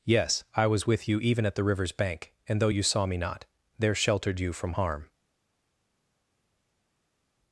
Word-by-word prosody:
Yes, 115 -1 +3
I 110 - +4
was 110 -4 +1
with 115 -1 +1
you 105 -1 +2
even 120 0 +1
at 100 - 0
the 100 - 0
river's 100 -3 0
bank, 85 -2 -4
and 110 0 -1
though 110 - +4
you 100 -1 +1
saw 100 +1 +3
me 90 -1 -3
not, 85 - -5 0.3
there 110 -1 +2
sheltered 100 -2 +1
you 90 -1 -2
from 85 +1 -6
harm. 80 -5 -3
100 Hz, 170 wpm, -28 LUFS, 90-110 Hz, 0.3 s, I